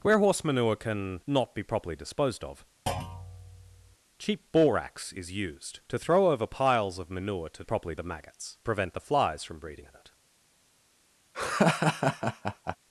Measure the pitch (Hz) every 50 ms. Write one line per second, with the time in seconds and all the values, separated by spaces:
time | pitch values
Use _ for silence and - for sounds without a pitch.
0 | - 208 214 208 208 202 180 - - 156 165 127 120 113 107 - - 117 107 101
1 | 98 95 92 87 _ - 143 135 117 - _ 110 98 - 120 101 - 90 80 71
2 | 76 - - - 147 135 104 - - 67 69 - - _ _ _ _ - - -
3 | - - - - - - - - - - - - - - - - - - _ _
4 | _ _ _ _ - - 208 - _ _ - 160 160 143 104 87 69 64 _ -
5 | - - - 98 87 85 95 104 101 82 71 - - - - - _ - - 120
6 | - - 165 196 196 180 147 113 110 - - - 135 135 123 117 104 98 90 92
7 | 87 80 92 92 92 104 101 90 80 76 - - 87 - 113 101 - 87 80 87
8 | 82 87 85 78 - - _ _ - - - _ _ 117 110 95 95 87 - 92
9 | - - 147 139 123 85 78 73 - - 85 78 80 80 73 - 73 - - -
10 | _ - _ _ _ _ _ _ _ _ _ _ _ _ _ _ _ _ _ _
11 | _ _ _ _ _ _ _ - - - - - 190 160 - - 160 156 - -
12 | - 131 - - - 113 - - - 104 - _ _ 82 85 _ _ _